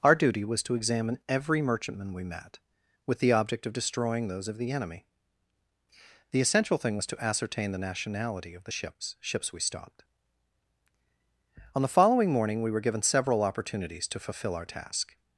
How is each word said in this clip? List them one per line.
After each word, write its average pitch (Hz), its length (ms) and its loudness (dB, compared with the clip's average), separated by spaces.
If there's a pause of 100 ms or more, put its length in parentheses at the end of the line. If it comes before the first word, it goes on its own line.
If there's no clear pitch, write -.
Our 147 120 10
duty 123 280 2
was 110 200 -2
to 123 120 0
examine 113 440 0 (100)
every 143 320 0
merchantman 104 520 -2
we 90 100 -6
met 85 360 -10 (460)
with 127 140 0
the 123 120 6
object 110 340 2
of 110 80 -4
destroying 117 540 -2
those 95 200 -6
of 107 100 -8
the 120 140 -4
enemy. 92 340 -6 (1300)
The 131 100 2
essential 196 360 4
thing 107 200 -2
was 104 120 -4
to - 180 -8
ascertain 107 480 -2
the 95 120 -4
nationality 95 720 -6
of 90 100 -16
the 110 80 -10
ships - 500 -10
ships - 320 -4
we - 80 -12
stopped. - 420 -8 (1700)
On 135 60 2
the 135 120 0
following 208 380 6
morning, 110 300 2
we 113 100 0
were 107 140 -2
given 110 160 0
several 127 420 2
opportunities 92 640 -4
to - 120 -8
fulfill - 360 -6
our 85 100 -6
task. - 500 -8 (220)